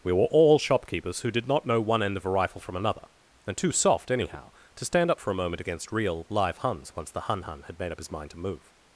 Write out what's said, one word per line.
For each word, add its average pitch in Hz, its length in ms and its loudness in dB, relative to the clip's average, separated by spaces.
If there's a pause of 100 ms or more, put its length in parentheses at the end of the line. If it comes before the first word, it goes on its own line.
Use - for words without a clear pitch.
We 92 80 0
were 92 160 4
all 151 300 8
shopkeepers 98 640 -2
who 120 100 -2
did 117 160 -2
not 139 180 0
know 117 160 2
one 110 200 2
end 101 160 0
of 87 80 -8
a 95 40 0
rifle 95 300 2
from 92 160 -10
another, 98 320 -2 (380)
and 101 100 -6
too 180 160 0
soft, - 380 2
anyhow, 127 420 -4 (240)
to - 100 -10
stand 175 260 2
up - 80 0
for - 100 -4
a 98 60 0
moment 90 260 -2
against 87 300 -8
real, 95 380 -2
live 98 280 0
Huns, 92 380 -6
once 80 160 -8
the - 100 -6
Hun 98 220 -2
Hun 76 200 -12
had 82 160 -16
made 90 120 -4
up 80 80 -10
his - 120 -12
mind 76 200 -10
to 82 60 -16
move. 85 360 -8 (220)